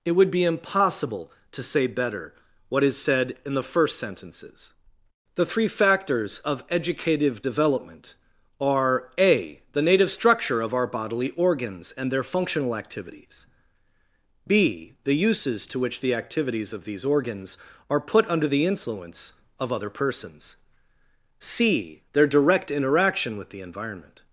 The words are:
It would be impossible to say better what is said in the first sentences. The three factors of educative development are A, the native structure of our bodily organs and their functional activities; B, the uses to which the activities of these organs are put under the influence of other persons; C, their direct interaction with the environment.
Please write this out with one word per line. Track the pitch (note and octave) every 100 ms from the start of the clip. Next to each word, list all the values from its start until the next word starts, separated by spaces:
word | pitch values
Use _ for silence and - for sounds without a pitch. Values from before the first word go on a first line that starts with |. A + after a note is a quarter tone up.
It | -
would | F3 F#3+
be | F3
impossible | F3 E3 - G3 F#3+ - C3+ G2+ D#2+ _ _
to | -
say | - D3+ B2+
better | A2+ B2 G#2 D#2+ _ _ _ _
what | C3+
is | C#3 A#2+
said | - C3 B2+ -
in | C#3+
the | C#3
first | B2 E3+ D3+ -
sentences. | A2 F#2 F2+ - - - - _ _ _ _ _ _
The | -
three | E3 A3 A3
factors | - G3+ F#3+ - B2 G#2 -
of | D3 C3+ -
educative | F3 D#3 - E3 D3+ C#3+ A2
development | C3+ A#2 D3+ C3 D#2+ D#2+ - - _ _ _ _
are | C#3 C#3 C3 B2+ - -
A, | F#3+ C3 D#2+ - _
the | D3
native | D#3 F#3 F3+
structure | - A#3 A#3 - A#2
of | A2+
our | B2 B2
bodily | A#2 A2 A#2 C3
organs | - F3+ D3+ A#2 F2+ E2 -
and | C3
their | C3+
functional | B2+ F#3 F3+ D#3+ C3 A2
activities; | - - F2+ D2 _ - - _ _ _ _ _ _ _ _ _ -
B, | G#3 E3+ E2+ E2 _
the | -
uses | D3 G#3 G#3+ C#3 G#2+ -
to | C3
which | B2 -
the | B2+
activities | A#2 A#2 D#3 C3+ A2+ G2+
of | G#2
these | G2 G2
organs | B2+ D3 B2 G2+ F#2+ - - - _
are | C#3+
put | C#3+ A3 G#3+
under | E3 D3+
the | C#3 E3
influence | G3 - G#2 F2 - - _ _ _
of | B2+
other | A#2 G#2
persons; | - C#3 - F#2 D2+ - - _ _ _ _ _ _ _ _
C, | - - A#3 D3 E2+ D#2 _
their | C#3+ D3
direct | C#3+ C#3+ F#3 -
interaction | D3 C3+ D#3 F#3+ - B2 G#2
with | F#2+
the | G2
environment. | F#2 F#2+ A2+ F#2+ - - _